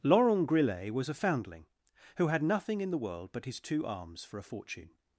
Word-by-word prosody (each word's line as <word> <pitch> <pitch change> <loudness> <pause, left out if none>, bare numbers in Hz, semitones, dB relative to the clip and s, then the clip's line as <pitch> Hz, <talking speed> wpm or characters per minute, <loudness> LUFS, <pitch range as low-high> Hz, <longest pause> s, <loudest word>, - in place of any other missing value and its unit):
"Laurent 205 -4 +7
Grillet 110 - +2
was 130 +5 -2
a - - -2
foundling, 95 - -2 0.5
who 175 - +3
had 160 0 +2
nothing 210 +5 +1
in 190 -1 -2
the 170 - 0
world 90 - -7
but 120 - -7
his 130 - -7
two 155 0 -2
arms 90 -6 -8
for - - -12
a - - -10
fortune. - - -10
150 Hz, 210 wpm, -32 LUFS, -, 0.5 s, Laurent